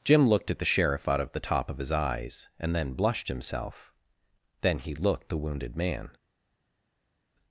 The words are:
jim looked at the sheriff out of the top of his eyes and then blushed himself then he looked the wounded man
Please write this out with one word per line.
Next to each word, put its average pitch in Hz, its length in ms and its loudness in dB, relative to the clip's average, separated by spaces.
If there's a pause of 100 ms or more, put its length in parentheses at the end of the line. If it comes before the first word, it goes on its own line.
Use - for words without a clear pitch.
jim 147 240 6
looked 107 220 4
at 87 100 -2
the - 60 -4
sheriff 73 420 2
out 69 120 2
of 69 120 -4
the - 80 -6
top - 300 -2
of 65 80 -8
his 67 140 -4
eyes 64 580 -2 (100)
and 82 160 -2
then 73 180 -2
blushed 107 340 -2
himself 120 640 -4 (720)
then 85 180 2
he 73 160 -6
looked 85 360 0
the 80 80 -2
wounded 71 380 -4
man 71 340 -2 (1400)